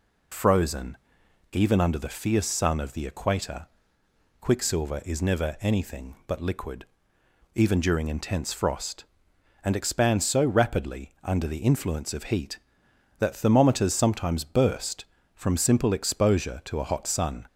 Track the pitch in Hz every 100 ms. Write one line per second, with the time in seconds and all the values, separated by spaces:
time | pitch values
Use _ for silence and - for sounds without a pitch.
0 | _ _ _ - 104 95 80 76 64 -
1 | _ _ _ _ _ 92 104 101 87 78
2 | - - 107 107 - - 87 80 71 82
3 | 67 - - 95 - 69 78 _ _ _
4 | _ _ _ _ - 123 - 85 73 71
5 | - 80 92 90 78 76 104 104 - 65
6 | 65 - - 80 87 90 - 64 - _
7 | _ _ _ _ _ - 107 92 87 82
8 | 78 76 - 87 71 - 87 65 - -
9 | - _ _ _ _ _ 98 98 - -
10 | 117 110 - 131 151 117 117 95 69 65
11 | 69 _ - 92 80 78 117 139 98 78
12 | 73 76 - 101 67 - _ _ _ _
13 | _ _ 107 - 110 117 139 127 95 -
14 | 113 107 90 82 - 123 123 - - -
15 | - _ _ _ 101 90 - 120 117 92
16 | - - 104 95 - 62 - 82 67 82
17 | - - 82 62 -